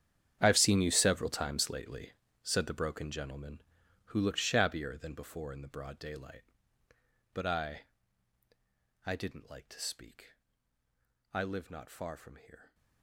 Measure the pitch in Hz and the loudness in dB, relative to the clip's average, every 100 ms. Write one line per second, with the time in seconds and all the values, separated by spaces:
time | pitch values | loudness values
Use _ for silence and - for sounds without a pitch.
0 | _ _ _ _ 107 104 - 98 90 - | _ _ _ _ 6 8 8 6 6 6
1 | 98 87 - - 76 73 - 69 - 58 | 6 4 -2 -2 -2 -2 -2 -4 -8 -12
2 | - _ _ _ - 101 80 - 78 - | -12 _ _ _ 0 0 0 -2 -2 -2
3 | 76 76 69 69 71 73 _ _ _ _ | -6 -6 -8 -8 -10 -12 _ _ _ _
4 | _ 107 98 - - 120 92 80 69 73 | _ 2 2 2 2 4 4 2 -6 -6
5 | 80 71 - 82 73 69 69 71 69 71 | -10 -10 -10 -8 -8 -8 -10 -10 -10 -10
6 | 76 73 67 69 _ _ _ _ _ _ | -10 -10 -12 -18 _ _ _ _ _ _
7 | _ _ _ - 92 85 76 73 - _ | _ _ _ -4 0 0 -2 -8 -16 _
8 | _ _ _ _ _ _ _ _ _ _ | _ _ _ _ _ _ _ _ _ _
9 | - 92 98 76 - 69 - - - - | -6 -4 -4 -8 -16 -18 -16 -8 -8 -8
10 | 58 - - _ _ _ _ _ _ _ | -16 -20 -20 _ _ _ _ _ _ _
11 | _ _ _ 98 95 98 - 82 - - | _ _ _ -4 -2 -4 -8 -14 -14 -8
12 | 87 78 - 69 - - - _ _ _ | -8 -8 -14 -20 -20 -20 -20 _ _ _